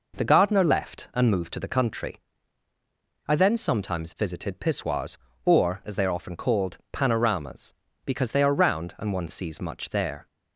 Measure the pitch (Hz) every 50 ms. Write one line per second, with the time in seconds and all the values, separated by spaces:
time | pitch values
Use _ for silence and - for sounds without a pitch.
0 | _ _ - - 131 117 147 165 196 202 214 196 180 165 107 78 - - - -
1 | - - _ 123 123 117 101 90 85 - - 92 90 90 - 127 123 113 - -
2 | - 67 - - _ _ _ _ _ _ _ _ _ _ _ _ _ _ _ _
3 | _ _ _ _ _ - 151 151 185 202 233 226 - - 131 107 95 - 90 82
4 | 82 82 - - 110 87 87 - - 104 90 _ - 165 151 - - - 73 69
5 | 67 76 - - _ _ _ _ _ 175 175 127 92 87 92 - - 104 98 104
6 | 98 95 87 87 - - 87 - - 131 117 104 95 92 - - _ _ - -
7 | 139 127 117 113 117 113 101 82 73 67 64 - - - _ _ _ _ _ _
8 | _ - 131 - 131 113 - 143 143 143 143 151 185 147 85 80 85 90 - -
9 | 107 107 95 92 87 78 - - 92 80 76 - 87 82 65 - - - - 104
10 | 95 80 71 71 - _ _ _ _ _ _